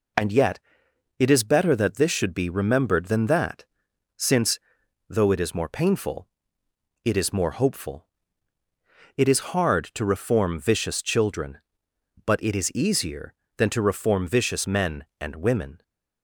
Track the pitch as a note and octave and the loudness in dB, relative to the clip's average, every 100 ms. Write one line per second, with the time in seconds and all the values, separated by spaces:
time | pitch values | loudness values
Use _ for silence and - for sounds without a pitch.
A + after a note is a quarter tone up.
0 | _ - G#2+ A2 A2+ F#2 _ _ _ _ | _ -4 2 2 2 -2 _ _ _ _
1 | _ _ B2+ C#3 G#2+ D3 F#3 A#2 G2+ - | _ _ 2 2 4 2 2 2 0 2
2 | D#3+ - G2+ E2+ F2 F2+ G2+ B2+ B2+ E2+ | 0 0 -4 -2 -4 -2 0 0 2 0
3 | F2+ A2 A2 E3 G2 - - _ _ _ | 0 -2 2 0 0 -8 -20 _ _ _
4 | _ _ - C3 A2 - _ _ _ _ | _ _ 0 2 2 -4 _ _ _ _
5 | _ G#2+ G2+ F#2 E2+ E2+ D#2+ - F3 G3 | _ 2 2 2 0 -4 -6 -2 0 0
6 | - - - _ _ _ _ _ _ _ | -4 -8 -14 _ _ _ _ _ _ _
7 | A2+ G2 E2+ G2+ E2+ - C3+ - - C#2 | -2 0 0 0 -2 0 -2 -2 -14 -14
8 | _ _ _ _ _ _ _ _ _ _ | _ _ _ _ _ _ _ _ _ _
9 | - - C3+ C3 - F3+ E3+ F#2 - - | -12 0 2 2 0 -2 2 0 -2 -4
10 | G#2 F#2+ - A2+ F#2 E2 F#2 G#2+ - - | 0 0 2 2 2 0 0 0 -2 -6
11 | - A#2 G#2+ F2+ C#2+ C#2 _ _ _ _ | -2 0 0 -2 -10 -12 _ _ _ _
12 | _ _ - G#2+ G#2+ G2 - A2+ F#3+ G3+ | _ _ -2 -2 0 -2 -4 -2 -2 -2
13 | D#2+ C#2+ D2 _ _ - G#2+ A#2+ G2+ - | -4 -10 -14 _ _ -2 -2 2 0 0
14 | A2 G2 F2+ B2 - - - G2 F2+ D2 | 0 0 2 0 0 -4 -2 -2 -2 -6
15 | - _ D2+ D#2 G2 B2 C#2 D2 _ _ | -14 _ -12 -4 -2 -2 -4 -14 _ _
16 | _ _ | _ _